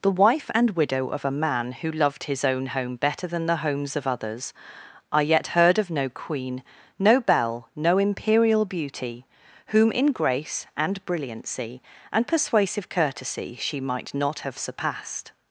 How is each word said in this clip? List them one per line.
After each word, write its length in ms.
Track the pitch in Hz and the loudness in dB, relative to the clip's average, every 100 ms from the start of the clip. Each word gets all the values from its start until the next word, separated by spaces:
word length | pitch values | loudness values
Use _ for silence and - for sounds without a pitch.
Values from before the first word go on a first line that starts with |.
The 80 | 196 | 2
wife 400 | 185 208 285 - | 6 4 4 -2
and 160 | 233 240 | 0 2
widow 380 | 170 147 131 131 | 2 0 0 -2
of 140 | 147 | -2
a 60 | 143 | -2
man 440 | 139 156 123 120 | 0 0 -2 -4
who 180 | 127 160 | -4 -6
loved 320 | 156 147 - | 2 0 0
his 200 | - 139 | -6 0
own 240 | 139 131 131 | 0 0 -2
home 280 | 135 123 | -4 -4
better 320 | 123 143 - 170 | -2 -2 -2 -6
than 180 | 170 | -2
the 120 | 165 165 | 0 0
homes 380 | 151 143 143 | 0 -2 -2
of 120 | 143 135 | -2 -2
others, 440 | 123 110 113 - - - - - - _ | -2 -4 -6 -10 -14 -20 -20 -20 -20 _
I 100 | 151 | 0
yet 260 | 151 160 151 | 4 2 2
heard 300 | 175 170 185 | 4 6 4
of 140 | 180 | 0
no 180 | 156 135 | -2 -2
queen, 540 | - - 147 127 127 - - - _ | -6 -6 -4 -4 -6 -10 -20 -20 _
no 220 | 196 254 | 4 4
belle, 480 | - 151 117 120 - | 4 4 2 -2 -8
no 240 | - 160 190 | 0 2 4
imperial 680 | 202 196 - 220 226 214 | 2 0 2 4 4 2
beauty, 600 | 202 180 143 - 123 120 - _ - - - | 0 -2 -6 -6 -6 -8 -16 _ -20 -20 0
whom 240 | 214 220 | 4 4
in 200 | - 285 | 4 2
grace, 540 | 262 151 127 156 - - | 2 2 2 -2 -10 -8
and 300 | - 156 190 | -4 -2 -2
brilliancy, 760 | - 175 131 113 - - 117 127 - - - | -4 -4 -4 -8 -8 -8 -8 -10 -18 -20 -4
and 160 | 214 240 | -2 0
persuasive 640 | 330 - 220 202 - - | -2 2 2 2 -2 -4
courtesy, 680 | 190 147 - 131 - 82 120 | 0 0 0 -10 -8 -8 -8
she 200 | - 143 | -6 -4
might 320 | 135 127 - | -4 -4 -4
not 280 | 143 143 - | -2 -2 -2
have 180 | 139 - | -10 -8
surpassed. 760 | - - 156 131 - - - _ _ | -10 -4 -6 -6 -12 -14 -14 _ _